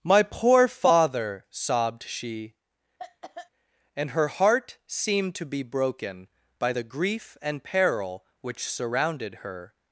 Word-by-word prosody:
"My 195 +5 +7
poor 250 +4 +6
father!" 130 - +3
sobbed 115 -3 -1
she; 110 -2 -8 1.4
and 145 0 -4
her 155 -2 +2
heart 215 - +2
seemed 200 -4 -1
to 170 - -6
be 140 -1 -5
broken 125 -8 -4 0.3
by 120 +1 0
the 125 -1 -2
grief 175 - -4
and 150 -2 -5
peril 100 - 0
which 125 -3 -6
surrounded 125 - -2
her. 90 -1 -11
135 Hz, 120 wpm, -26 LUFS, 115-185 Hz, 1.4 s, My